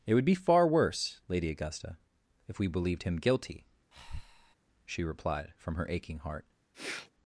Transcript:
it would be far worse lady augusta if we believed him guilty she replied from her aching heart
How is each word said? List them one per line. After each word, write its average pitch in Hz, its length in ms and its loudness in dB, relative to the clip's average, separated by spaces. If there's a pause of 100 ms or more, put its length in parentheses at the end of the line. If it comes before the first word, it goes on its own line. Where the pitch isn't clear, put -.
it 110 100 4
would 127 100 4
be 185 100 6
far 175 320 6
worse 151 600 2
lady 85 220 0
augusta 78 480 -8 (500)
if - 100 -8
we 98 100 0
believed 87 360 0
him 87 160 0
guilty - 480 -2 (1160)
she - 180 -6
replied 76 540 -4
from - 180 -8
her 85 140 -4
aching 85 300 -6
heart 76 260 -8 (840)